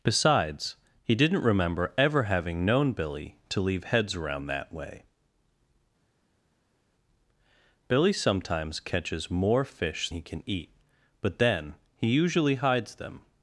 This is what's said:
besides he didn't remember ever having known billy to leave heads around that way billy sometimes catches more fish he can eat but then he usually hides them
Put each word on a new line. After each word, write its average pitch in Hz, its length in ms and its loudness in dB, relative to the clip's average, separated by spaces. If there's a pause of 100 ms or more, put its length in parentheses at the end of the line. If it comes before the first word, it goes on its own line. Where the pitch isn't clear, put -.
besides 107 720 2 (260)
he 117 120 2
didn't 156 280 2
remember 90 540 2
ever 147 260 4
having 87 420 0
known 127 280 4
billy 76 440 -6 (120)
to - 120 0
leave 95 240 0
heads 107 300 0
around 71 320 -4
that 69 260 -6
way 78 300 -12 (2750)
billy 160 240 4
sometimes 87 680 -2
catches 85 500 -4
more 104 360 2
fish - 440 -6
he 85 120 -8
can 80 260 -12
eat 90 240 -6 (500)
but 92 180 -2
then 85 360 0 (220)
he 117 120 -2
usually 151 460 2
hides 127 400 -2
them - 260 -14 (220)